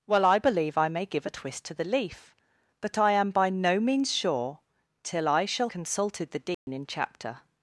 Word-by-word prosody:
"Well 205 -2 +5
I 185 +2 +7
believe 165 - +2
I 155 0 +4
may 170 +4 -3
give 155 -7 -4
a - - -9
twist 135 -1 -9
to 170 - -9
the 165 - -4
leaf; 210 +1 -3 0.5
but 210 +1 -5
I 210 -1 +6
am 200 0 +3
by 190 -1 +3
no 185 0 +2
means 270 +4 +2
sure 135 - -1 0.4
till 165 -3 -2
I 155 +4 +4
shall 235 +4 0
consulted 180 -2 -3
the 150 - -6
dean 175 -7 -7
in 135 +1 -8
chapter." - - -6
185 Hz, 205 wpm, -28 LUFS, 160-205 Hz, 0.5 s, I